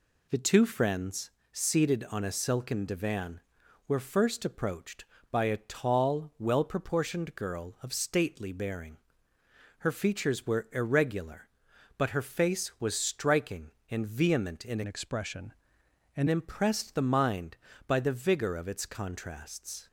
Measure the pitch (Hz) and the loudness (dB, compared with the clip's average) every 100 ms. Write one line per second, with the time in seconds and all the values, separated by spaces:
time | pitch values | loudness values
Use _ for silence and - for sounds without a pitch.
0 | _ _ _ 131 - 196 226 - 110 95 | _ _ _ -2 6 8 6 4 2 2
1 | 92 - - _ _ - - 160 151 123 | -4 -6 -12 _ _ -4 2 4 4 2
2 | 127 107 98 - - 123 127 110 98 92 | 0 -4 -2 -2 0 -2 0 -4 -2 -2
3 | 107 104 87 85 _ _ _ _ - 135 | -2 -2 -4 -10 _ _ _ _ -4 -4
4 | 131 196 233 - 147 - 110 87 - - | 0 2 2 0 -8 -4 -4 -4 -12 -18
5 | - - _ 117 110 107 - - 123 127 | -20 -20 _ 0 2 0 -6 -4 2 4
6 | 131 147 156 _ 110 127 156 185 - 170 | 4 0 -6 _ 2 2 2 -4 0 -2
7 | 151 175 160 - 95 87 85 - 127 - | 0 -4 -6 -6 -6 -6 -8 -12 -8 -6
8 | - 175 165 - 98 92 101 92 80 80 | -2 0 0 -4 -8 -4 -4 -6 -10 -16
9 | _ _ _ _ _ _ - _ 165 - | _ _ _ _ _ _ -20 _ -4 2
10 | 202 202 151 117 - 113 - 131 117 143 | 0 2 0 0 0 -2 0 -4 4 4
11 | 143 101 80 76 - _ _ _ - - | 4 -2 -8 -14 -20 _ _ _ -20 -2
12 | 135 131 127 - 175 185 - _ 110 - | 0 0 -4 2 2 2 -6 _ -2 0
13 | - - 147 151 143 87 78 _ _ 113 | -4 0 4 4 2 -12 -12 _ _ -4
14 | 107 113 170 147 92 82 117 110 104 - | -4 2 4 4 0 -6 -6 -4 -4 -8
15 | - 117 101 95 92 - _ _ _ _ | -4 -4 -4 -8 -12 -16 _ _ _ _
16 | _ - 143 165 160 - 208 214 - - | _ 0 2 2 -2 0 0 0 -4 0
17 | 131 135 135 95 82 - - - - 131 | 2 4 4 0 -6 -14 -20 -20 0 0
18 | 131 123 151 175 107 85 87 98 - - | 2 0 0 2 0 -2 -4 -6 -8 -6
19 | 95 90 92 76 73 - - - - | -6 -6 -10 -10 -14 -16 -14 -14 -14